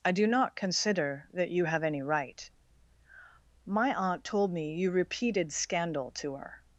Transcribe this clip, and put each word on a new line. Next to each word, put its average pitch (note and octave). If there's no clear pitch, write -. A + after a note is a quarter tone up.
"I F#3
do G3
not B3
consider E3
that F3+
you F3
have D#3+
any D3+
right," C#3
"My A3
aunt F3+
told G3+
me D#3
you F3+
repeated F#3
scandal D#3+
to C#3+
her." -